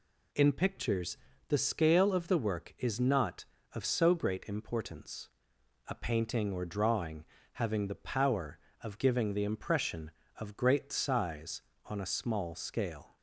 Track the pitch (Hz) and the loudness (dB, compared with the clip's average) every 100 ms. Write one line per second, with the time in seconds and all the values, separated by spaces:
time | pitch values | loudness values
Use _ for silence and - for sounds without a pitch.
0 | _ _ _ - 147 139 190 - - 95 | _ _ _ 4 4 6 0 0 0 0
1 | 87 - - _ _ 135 - - 156 170 | -2 -10 -16 _ _ 0 0 2 4 6
2 | 202 185 170 175 107 87 - - 123 107 | 4 2 0 0 2 -2 -6 -4 -2 2
3 | 127 139 101 - - _ _ 113 - - | 2 4 2 -2 -20 _ _ -8 -4 4
4 | 170 175 104 92 - 104 - 117 - 82 | 4 4 2 0 -4 -6 -2 -4 -4 -10
5 | - - - _ _ _ _ _ - - | -12 -14 -16 _ _ _ _ _ -12 -6
6 | - 113 113 120 101 92 87 98 107 110 | -2 0 0 -2 -2 -2 -4 0 2 2
7 | 82 78 - - _ - 113 107 101 98 | -2 -8 -14 -20 _ -4 -2 0 -2 -6
8 | - 131 139 104 78 80 _ _ 110 101 | -4 0 2 2 -2 -10 _ _ -10 0
9 | 131 123 107 101 104 107 - 160 - 82 | 2 2 0 0 0 -2 0 0 0 -6
10 | 78 _ _ - 104 - 123 143 - - | -10 _ _ -10 -10 0 2 2 0 -6
11 | - 127 90 76 80 - _ _ - 101 | -2 0 0 -6 -10 -12 _ _ -8 -6
12 | 98 - 123 110 87 85 - - 98 76 | -4 -4 -2 -2 -2 -6 -8 -4 -4 -6
13 | - _ | -16 _